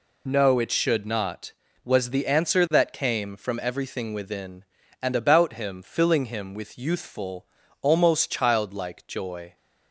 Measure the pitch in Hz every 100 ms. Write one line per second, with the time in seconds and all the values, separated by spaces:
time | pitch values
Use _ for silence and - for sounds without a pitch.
0 | _ _ 135 139 139 127 117 - - 113
1 | 104 113 95 85 - _ _ _ 123 127
2 | 123 135 127 147 170 185 175 151 123 -
3 | 131 113 101 98 - 117 120 127 135 -
4 | 113 104 98 101 92 92 _ _ _ _
5 | 131 123 113 160 170 - 104 92 - -
6 | 170 160 120 110 98 101 107 - 135 175
7 | - - 95 92 _ _ _ _ 143 165
8 | 175 156 - - 127 113 101 98 90 87
9 | _ 107 95 87 87 _ _ _ _